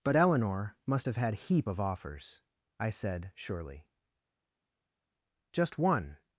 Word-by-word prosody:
"But 140 Hz, +1 st, +3 dB
Eleanor 110 Hz, -, +4 dB
must 135 Hz, -1 st, +1 dB
have 125 Hz, -, -1 dB
had 115 Hz, -3 st, +1 dB
heap 150 Hz, -, +1 dB
of 100 Hz, 0 st, -3 dB
offers," 90 Hz, -8 st, -5 dB, 0.4 s
I 110 Hz, -1 st, -1 dB
said, 95 Hz, -3 st, -3 dB
"surely" 80 Hz, -6 st, -8 dB, 1.6 s
"Just 170 Hz, -3 st, +1 dB
one." 120 Hz, -, +2 dB
105 Hz, 120 wpm, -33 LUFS, 90-135 Hz, 1.6 s, Eleanor